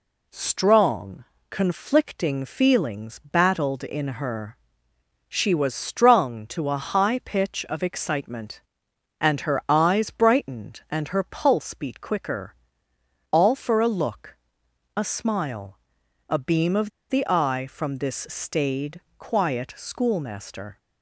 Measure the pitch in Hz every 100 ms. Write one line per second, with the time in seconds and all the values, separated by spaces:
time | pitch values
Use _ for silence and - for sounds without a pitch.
0 | _ _ _ - - - 196 220 175 107
1 | 98 92 - _ _ - 185 - - 294
2 | - - 160 139 131 - 262 254 139 104
3 | 113 - - 170 180 185 143 135 - 147
4 | 139 117 135 113 107 - _ _ _ _
5 | _ _ _ - 214 165 139 - - -
6 | 240 226 131 113 107 - 143 139 - 196
7 | 202 247 - 202 196 - - 156 180 -
8 | - 147 139 117 107 - _ _ _ _
9 | _ _ 156 143 - 139 - 151 165 202
10 | 220 - 226 262 - 120 107 - _ 156
11 | 151 196 185 - 285 196 - - 131 -
12 | - 208 - 113 98 _ _ _ _ _
13 | _ _ _ 160 196 262 - 220 233 196
14 | 131 - - _ _ _ _ _ _ -
15 | 214 - 226 208 147 110 98 _ _ _
16 | _ _ - 151 127 165 170 196 208 _
17 | _ 262 - 175 143 131 135 - 147 135
18 | 139 - - - - 156 139 135 147 160
19 | _ _ - 214 170 123 127 - - -
20 | 247 196 131 101 - - 104 - _ _